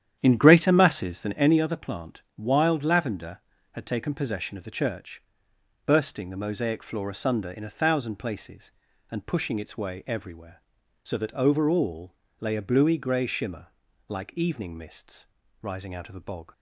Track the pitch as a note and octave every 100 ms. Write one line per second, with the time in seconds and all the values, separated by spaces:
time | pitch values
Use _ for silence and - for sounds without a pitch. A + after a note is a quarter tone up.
0 | _ _ C3 A#2 D3 E3+ F#3 F3+ F#3 -
1 | F2+ F2 G#2 G2+ C#3+ D#3+ D#3 E3 - F#2
2 | E2 - _ - A2 C#3 E3 D#3+ D3 F3
3 | C#3 F#2+ E2 F2 _ _ _ - - A#2+
4 | D3+ C#3 C3+ G2 - G2 G2 - C3+ F2+
5 | - - _ _ _ _ _ _ - D#3
6 | D3 - F2+ F#2+ G#2 G2+ A#2 A2+ - A2
7 | G2 F#2+ C3 A#2+ F2+ F#2+ G#2+ - D#3+ D#3
8 | A#2 G2+ A#2+ G#2 - F#2 - _ _ _
9 | _ A2 - E3 - A2 G#2+ - G2 F#2
10 | - A2+ F#2 E2 E2 - _ _ _ _
11 | - A#2 G#2+ - C3+ D3 D3+ F3 A2 D#2+
12 | F2+ _ _ _ A2+ G#2+ G2+ B2+ D3+ E3
13 | B2+ B2+ B2 - A2 E2 - _ _ _
14 | _ G2 F#2+ - F3 C#3 F2+ E2 D#2 -
15 | - - - _ _ _ G#2+ F#2+ F#2+ F2+
16 | E2+ F#2+ F2+ F2+ D#2+ _